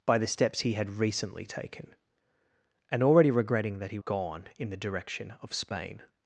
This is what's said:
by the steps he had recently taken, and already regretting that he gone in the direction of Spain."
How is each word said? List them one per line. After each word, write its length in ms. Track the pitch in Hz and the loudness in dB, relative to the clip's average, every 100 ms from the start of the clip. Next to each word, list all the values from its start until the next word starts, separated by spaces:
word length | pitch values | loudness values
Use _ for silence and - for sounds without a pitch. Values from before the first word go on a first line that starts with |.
by 120 | - 117 | 4 2
the 100 | 110 | 2
steps 340 | - 117 - | 2 0 2
he 120 | 120 | -2
had 160 | 107 101 | -2 -4
recently 560 | 101 110 104 101 92 | 0 0 0 -8 -10
taken, 500 | 98 - - - - _ _ _ _ _ _ _ _ _ _ | -10 -10 -10 -14 -18 _ _ _ _ _ _ _ _ _ _
and 140 | 127 | 2
already 280 | 131 165 151 | 6 8 8
regretting 480 | 120 104 117 107 98 | 4 2 0 0 -6
that 120 | 98 | -6
he 80 | 104 | -8
gone 440 | - 98 87 80 - - | -4 -2 -2 -8 -14 -10
in 120 | 113 | -8
the 60 | 95 | -6
direction 580 | 104 95 - - 104 113 | -4 -6 -6 -12 -12 -14
of 120 | - | -10
Spain." 480 | - - 92 92 - - _ | -10 -6 -8 -8 -12 -20 _